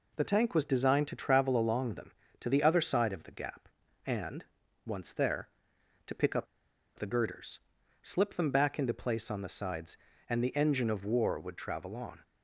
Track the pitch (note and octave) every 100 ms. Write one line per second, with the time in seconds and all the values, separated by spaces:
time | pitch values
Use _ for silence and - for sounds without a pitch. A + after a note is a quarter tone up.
0 | _ - C#3+ G3+ A#3 E3 C3+ B2+ C3 C#3+
1 | D3 B2 - C3+ C3+ B2 A2+ A#2 B2+ -
2 | - _ _ _ B2 C#3 D3 E3+ - B2+
3 | A2+ F#2 - - C#2 - _ _ _ _
4 | - A2+ E2 C#3+ - _ _ _ A2+ G2
5 | - - C3 D#2 - _ _ _ _ _
6 | - - D3 B2+ - _ _ _ _ -
7 | G2+ A#2+ A2+ - - - _ _ _ _
8 | - - G3+ - D#3 C3+ C#3+ - B2+ A2
9 | B2+ A2+ - G#2 G2 - F#2+ E2 E2 -
10 | _ _ - A#2+ B2+ D3 D3+ C3 A2+ G#2
11 | G2+ A#2+ G#2+ D#2+ F2 E2 - E2 F#2 A2+
12 | G#2+ - _ _